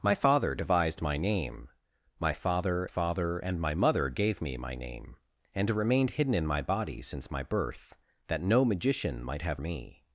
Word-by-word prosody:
My 100 Hz, 0 st, +5 dB
father 140 Hz, +1 st, +4 dB
devised 85 Hz, -3 st, +1 dB
my 75 Hz, -3 st, 0 dB
name; 95 Hz, -4 st, -2 dB, 0.5 s
my -, -, +1 dB
father 90 Hz, 0 st, 0 dB
father 85 Hz, 0 st, -1 dB
and 90 Hz, -1 st, -3 dB
my 75 Hz, -2 st, 0 dB
mother 70 Hz, -, +3 dB
gave 100 Hz, +11 st, 0 dB
me 70 Hz, -5 st, -4 dB
my 65 Hz, +1 st, -7 dB
name, 60 Hz, -1 st, -11 dB, 0.4 s
and 100 Hz, +2 st, 0 dB
it 115 Hz, -, +2 dB
remained 125 Hz, +5 st, +3 dB
hidden 140 Hz, -6 st, +2 dB
in 80 Hz, -, +1 dB
my 75 Hz, -1 st, 0 dB
body -, -, -2 dB
since -, -, -1 dB
my -, -, -3 dB
birth, -, -, -4 dB, 0.3 s
that -, -, -1 dB
no 115 Hz, +8 st, +5 dB
magician 105 Hz, -, 0 dB
might 75 Hz, +6 st, -5 dB
have 75 Hz, -5 st, -3 dB
me. 80 Hz, +2 st, -8 dB
90 Hz, 185 wpm, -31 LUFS, 75-105 Hz, 0.5 s, My